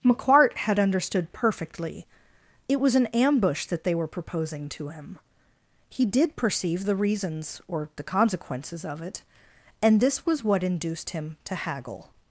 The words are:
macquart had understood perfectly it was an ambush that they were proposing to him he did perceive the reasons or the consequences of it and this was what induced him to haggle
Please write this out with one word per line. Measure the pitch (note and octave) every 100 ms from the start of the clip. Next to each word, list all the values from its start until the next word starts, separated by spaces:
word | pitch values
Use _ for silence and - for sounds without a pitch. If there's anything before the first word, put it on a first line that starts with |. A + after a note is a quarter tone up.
macquart | B3 A#3+ - C#4 C#4+ -
had | - G3+
understood | G3 F#3 - F#3 E3+
perfectly | - A3+ - E3 - E3 D3+ - _ _ _ _ _ -
it | C#4
was | C4+
an | B3 B3
ambush | A#3 C4+ C#4+ G3 -
that | - F3
they | F#3
were | E3+ D#3
proposing | - - E3+ D#3 D3+ D3
to | - D3
him | D#3 C#3+ F3+ _ _ _ _ _ _ _
he | -
did | A3+ A#3+ D4+
perceive | - A3 - F3+ F3
the | G3
reasons | G3 G#3 G#3 F#3 D#3 D#3 - -
or | E3+ D3+ -
the |
consequences | - F#3+ A3 F3+ - C3 C#3+ E3+
of | E3 D3+
it | E3 - _ _ _ _ _ _
and | A3+ A3
this | B3+ -
was | - D#4+
what | A3 G3
induced | F3+ F3+ E3 E3 -
him | E3 D#3 D#3
to | -
haggle | F3 E3+ C#3 B2 G2 - _ _